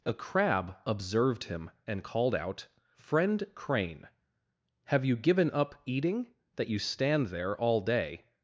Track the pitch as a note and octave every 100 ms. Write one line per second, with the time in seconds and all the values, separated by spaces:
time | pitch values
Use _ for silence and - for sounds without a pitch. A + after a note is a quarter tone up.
0 | - A2 - F#3 G3+ F#2+ F2+ F#2 - G#2
1 | F#2 A2 C3 A#2 - E2 D#2+ _ - G2+
2 | - A2+ B2 F#2 F2 - - _ _ _
3 | - D#3 F#3+ G#3+ G3+ - - B2+ F2+ D#2
4 | - _ _ _ _ _ _ _ - C#3+
5 | C3 A#2 C#3 F#3 D#3+ C#3 C#3+ - - B2+
6 | E3 A3 B3 _ _ - A#2 G#2 - -
7 | C3+ D3+ A2 F2 F#2 G2+ A#2 A2+ G2 A#2
8 | D#2 E2 _ _